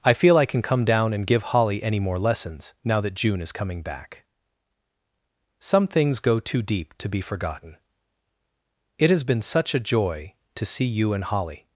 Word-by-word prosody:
I 125 - +6
feel 175 +7 +6
I 145 -4 +4
can 125 - -2
come 125 +1 0
down 110 -1 +2
and 100 -2 -5
give 120 -3 +2
Holly 110 -3 +1
any 110 -2 -1
more 95 -2 -3
lessons, 90 -8 -2
now 110 -3 0
that 105 -2 -5
June 100 0 0
is 80 -2 -3
coming 90 -5 -8
back. - - -12 1.4
Some 195 0 +3
things 150 - +1
go 115 -1 +2
too 120 +2 -2
deep 100 -6 -5
to - - -4
be 100 -1 -4
forgotten. 80 -3 -9 1.2
It 155 +3 +4
has 180 -6 +4
been 120 -4 -1
such 165 +8 +3
a - - +2
joy 100 -10 -2 0.2
to - - -3
see 130 - +4
you 110 -3 -1
and 100 -1 -4
Holly. 90 -6 -6
110 Hz, 190 wpm, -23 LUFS, 100-125 Hz, 1.4 s, I